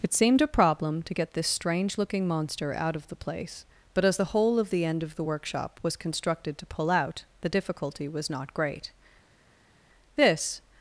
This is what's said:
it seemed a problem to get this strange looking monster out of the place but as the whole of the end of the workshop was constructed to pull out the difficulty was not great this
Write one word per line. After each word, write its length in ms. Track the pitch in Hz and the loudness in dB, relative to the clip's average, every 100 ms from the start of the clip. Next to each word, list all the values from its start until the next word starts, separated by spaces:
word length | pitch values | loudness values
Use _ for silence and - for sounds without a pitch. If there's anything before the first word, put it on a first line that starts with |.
it 100 | - | 0
seemed 260 | - 226 262 | 4 6 6
a 60 | 302 | 4
problem 560 | - 175 156 156 160 | 4 4 4 -2 -2
to 100 | - | -4
get 200 | 180 165 | -4 -4
this 140 | - 165 | -2 -2
strange 500 | - 175 170 196 - | -2 0 0 0 -2
looking 300 | 202 196 185 | -2 0 0
monster 460 | 160 156 - 147 | 0 -2 -4 -4
out 220 | - 160 | -2 -2
of 120 | 156 - | -4 -10
the 80 | |
place 500 | - - 165 170 - - - _ | -10 -8 -8 -10 -12 -20 -20 _
but 100 | - | 2
as 140 | 190 180 | 2 2
the 160 | 190 | 0
whole 260 | 220 220 233 | 2 2 2
of 120 | 202 | 0
the 160 | 180 165 | 0 0
end 180 | 160 | -2
of 120 | 156 160 | -4 -6
the 100 | |
workshop 560 | 156 151 - 135 - - | -4 -4 -4 -6 -8 -4
was 140 | 170 - | -6 -4
constructed 640 | 170 156 175 160 - 147 | -6 -2 -2 -2 -6 -10
to 80 | - | -10
pull 240 | - 160 | -4 0
out 340 | 180 143 - - _ | 2 0 -6 -18 _
the 80 | 175 | -2
difficulty 600 | 196 - - 143 - 143 | -2 -2 -6 -6 -6 -6
was 200 | 156 151 | -6 -6
not 260 | 135 135 | -6 -6
great 380 | - 151 - - _ - - _ _ _ _ _ _ _ _ _ - | -2 -2 -4 -14 _ -20 -20 _ _ _ _ _ _ _ _ _ 6
this 440 | 262 160 - - _ _ | 6 6 -2 -8 _ _